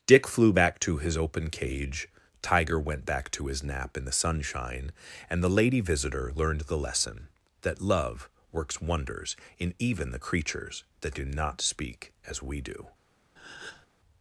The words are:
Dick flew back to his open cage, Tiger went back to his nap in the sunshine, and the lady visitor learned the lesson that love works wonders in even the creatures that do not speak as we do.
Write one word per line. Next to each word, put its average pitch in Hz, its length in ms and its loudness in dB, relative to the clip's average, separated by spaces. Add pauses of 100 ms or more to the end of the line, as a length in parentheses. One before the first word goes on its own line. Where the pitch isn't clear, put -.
Dick 131 200 12
flew 113 240 8
back 87 280 4
to 82 180 0
his 80 200 0
open 80 320 0
cage, 69 600 -4 (320)
Tiger 82 380 2
went 73 260 -4
back 69 260 -4
to 71 160 -4
his 67 160 -4
nap 67 320 -6
in 65 100 -6
the 65 60 -6
sunshine, 67 800 -2 (380)
and 87 140 2
the 90 60 4
lady 113 300 6
visitor 69 540 -2
learned 78 280 0
the 78 160 -4
lesson 58 500 -4 (340)
that 76 200 -4
love 71 480 -2 (220)
works - 300 -6
wonders 73 540 -4 (220)
in 90 200 -4
even 87 340 -2
the 58 80 -8
creatures - 680 -4 (160)
that 82 140 -6
do 69 100 -6
not 71 360 -4
speak - 520 -6 (140)
as - 160 -10
we 71 180 -6
do. - 280 -12 (1300)